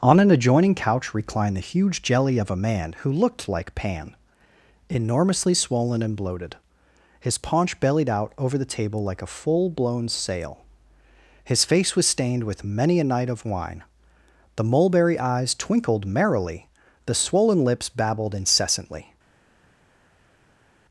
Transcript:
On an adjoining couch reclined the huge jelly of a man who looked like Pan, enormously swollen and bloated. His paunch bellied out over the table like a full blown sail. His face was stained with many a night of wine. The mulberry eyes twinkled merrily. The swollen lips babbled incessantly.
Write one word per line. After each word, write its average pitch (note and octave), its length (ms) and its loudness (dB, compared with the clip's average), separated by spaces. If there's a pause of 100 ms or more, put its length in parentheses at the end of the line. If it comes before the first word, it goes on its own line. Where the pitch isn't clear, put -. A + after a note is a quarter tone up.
On C3+ 160 8
an G3+ 120 6
adjoining D3 420 4
couch - 400 -2
reclined G#2+ 420 -2
the F#2 120 -6
huge F#3 340 -2
jelly B2+ 380 0
of G2+ 100 -2
a G2 60 -2
man F#2 460 -4
who C#3 100 -2
looked G#3+ 360 -2
like E3+ 280 -6
Pan, - 400 -6 (720)
enormously D3+ 640 0
swollen A#2+ 480 0
and A2 140 -2
bloated. F2+ 400 -6 (640)
His - 180 -4
paunch - 420 -2
bellied C#3+ 300 2
out G#2+ 260 -2
over C3+ 220 -2
the C3 160 -4
table G#2+ 300 -4
like F#2+ 180 -6
a F2+ 60 -10
full E3+ 420 -2
blown A#2+ 400 -2
sail. - 560 -6 (760)
His - 220 0
face F3+ 300 2
was F3+ 120 2
stained B2 380 -2
with G2+ 180 -6
many B2+ 360 2
a D#3+ 40 2
night B2+ 260 0
of A#2 160 -8
wine. E2+ 380 -6 (720)
The A2+ 80 -2
mulberry E3+ 560 4
eyes B2+ 340 -2
twinkled A#2 540 0
merrily. G2 580 0 (400)
The B2 80 -2
swollen G3 500 2
lips B2 240 0
babbled G#2+ 460 -2
incessantly. F#2 800 -2 (1800)